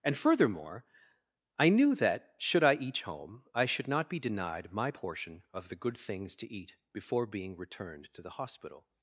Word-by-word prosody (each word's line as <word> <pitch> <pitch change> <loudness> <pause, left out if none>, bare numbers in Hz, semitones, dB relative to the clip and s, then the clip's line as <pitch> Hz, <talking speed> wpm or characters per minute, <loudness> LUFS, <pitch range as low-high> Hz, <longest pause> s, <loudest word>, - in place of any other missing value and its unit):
And, 145 0 +1
furthermore, 105 - +2 0.7
I 155 +4 +8
knew 270 +8 +6
that, 300 +4 0
should 175 - +3
I 140 -2 +8
each 135 -1 -4
home, 115 +6 -12
I 120 +1 +3
should 125 - -1
not 150 +3 0
be 175 - -4
denied 100 - -5
my - - -2
portion 85 +3 -8
of 95 -1 -10
the - - -9
good 120 0 -5
things 100 -5 -8
to 115 - -11
eat 95 -4 -12 0.2
before 120 -1 -2
being 95 -3 -9
returned 85 -4 -13
to - - -16
the - - -13
hospital. - - -12
120 Hz, 185 wpm, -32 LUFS, 95-145 Hz, 0.7 s, I